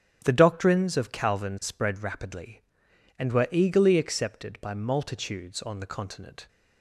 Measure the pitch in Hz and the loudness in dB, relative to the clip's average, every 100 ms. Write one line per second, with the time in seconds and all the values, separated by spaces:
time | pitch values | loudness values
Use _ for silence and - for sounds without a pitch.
0 | _ _ - 127 165 165 185 180 185 147 | _ _ 0 8 6 8 2 2 0 -2
1 | 113 - 113 101 101 98 - - 107 98 | -4 -2 -2 -2 -4 -6 -10 -4 -4 -2
2 | 101 - 95 92 87 - _ _ _ _ | -8 -10 -12 -12 -14 -20 _ _ _ _
3 | _ - 131 120 123 170 185 196 196 175 | _ -6 0 2 2 2 2 4 6 4
4 | - - 107 - 107 101 104 101 110 143 | 2 -4 -4 -6 -14 -10 -10 -6 -2 -2
5 | 143 110 - 98 90 - 117 101 95 - | -4 -10 -8 -8 -10 -10 -10 -10 -8 -10
6 | 98 - 92 - - _ _ _ | -10 -12 -16 -18 -20 _ _ _